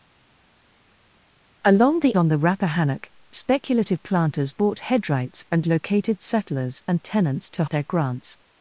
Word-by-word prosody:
Along 235 +11 +6
the 270 - +2
on 170 -2 +4
the 155 -1 +2
Rappahannock, 170 -4 0 0.2
speculative 240 - 0
planters 150 -7 -1
bought 205 0 0
headrights 150 - -1
and 165 -1 +1
located 200 +5 0
settlers 145 - 0
and 175 -2 -1
tenants 170 -10 -1
to 170 - -1
their 150 0 -2
grants. 140 -6 -3
175 Hz, 120 wpm, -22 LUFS, 150-210 Hz, 0.2 s, Along